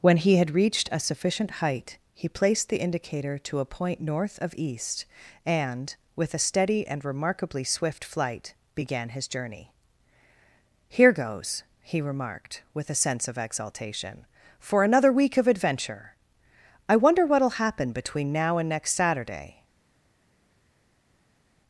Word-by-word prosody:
When 180 -2 +8
he 190 +3 +6
had 175 -3 +2
reached 205 +4 +3
a 160 - -1
sufficient 180 +7 -2
height 140 -7 -4 0.2
he 170 - -5
placed 200 +5 +1
the 215 - -1
indicator 155 -5 -4
to 145 +1 -5
a 135 - -1
point 180 +6 -5
north 190 +6 -3
of 180 0 -5
east 135 -8 -5 0.4
and, 140 -5 -2 0.2
with 165 -1 -3
a 165 - -4
steady 200 +5 +2
and 140 +1 -7
remarkably 145 +1 -4
swift 155 +4 -2
flight, - - -5 0.2
began 130 -5 -5
his 130 +2 -6
journey. 120 -5 -9 1.2
"Here 250 +1 +9
goes," 110 - -5 0.2
he 165 - -3
remarked, 135 -6 -7
with 150 0 -7
a 150 - -4
sense 130 -3 +2
of 125 -1 -9
exaltation, 110 -2 -7 0.3
"for 200 -1 +2
another 265 +6 +7
week 275 0 +3
of 255 -1 +4
adventure! 185 - 0 0.7
I 210 - +8
wonder 320 +9 +6
what'll 265 -6 +3
happen 185 - -1
between 140 +4 -4
now 160 +2 +1
and 165 -1 -1
next 155 -1 0
Saturday." 120 - -2
160 Hz, 140 wpm, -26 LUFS, 135-195 Hz, 1.2 s, Here